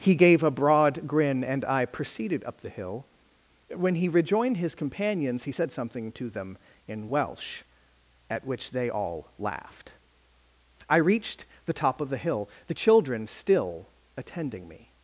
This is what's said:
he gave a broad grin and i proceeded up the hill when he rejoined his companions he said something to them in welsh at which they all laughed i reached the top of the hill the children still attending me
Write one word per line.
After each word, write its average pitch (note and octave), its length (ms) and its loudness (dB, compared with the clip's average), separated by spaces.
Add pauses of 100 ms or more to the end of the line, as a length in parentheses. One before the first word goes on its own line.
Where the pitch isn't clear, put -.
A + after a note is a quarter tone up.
he F#3+ 140 6
gave F3 260 8
a D#3+ 80 4
broad D3 560 4
grin C#3+ 380 0
and C3 200 -2
i C3+ 220 0
proceeded D#3 580 -6
up - 180 -12
the G#2+ 80 -12
hill G2+ 360 -10 (640)
when F3+ 240 -2
he F3 160 0
rejoined G3+ 480 2
his E3+ 160 -4
companions D3 680 -4
he C#3+ 80 -6
said C#3 240 -4
something A2+ 400 -8
to A#2+ 160 -8
them F#2+ 280 -10 (300)
in G#2+ 240 -8
welsh B2 540 -6 (680)
at - 160 -6
which C3 240 -6
they B2 220 -2
all F2 480 -6
laughed - 540 -8 (920)
i D3+ 100 6
reached F#3+ 500 2 (180)
the E3 80 -4
top C#3 260 -2
of C3+ 120 -4
the C3+ 60 -4
hill A2 300 -2 (200)
the E3+ 60 -6
children C3+ 520 4
still G#2 600 0 (300)
attending A#2+ 500 -8
me E2 220 -20 (140)